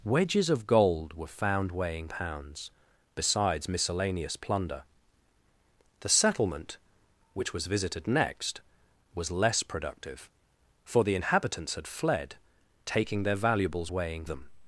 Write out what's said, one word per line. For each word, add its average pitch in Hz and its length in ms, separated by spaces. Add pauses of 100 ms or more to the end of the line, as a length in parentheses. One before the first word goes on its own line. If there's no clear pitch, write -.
Wedges 170 460
of 123 160
gold 87 480
were 80 140
found 98 440
weighing 82 380
pounds, 76 640 (420)
besides 92 540
miscellaneous 90 680
plunder. 87 460 (1160)
The - 80
settlement, 92 720 (540)
which - 220
was 85 140
visited 95 400
next, - 540 (520)
was 85 160
less 95 320
productive, - 680 (540)
for 117 200
the 98 100
inhabitants 92 600
had 80 120
fled, 101 500 (500)
taking 104 380
their 101 120
valuables 95 560
weighing 82 400
them. 76 220 (180)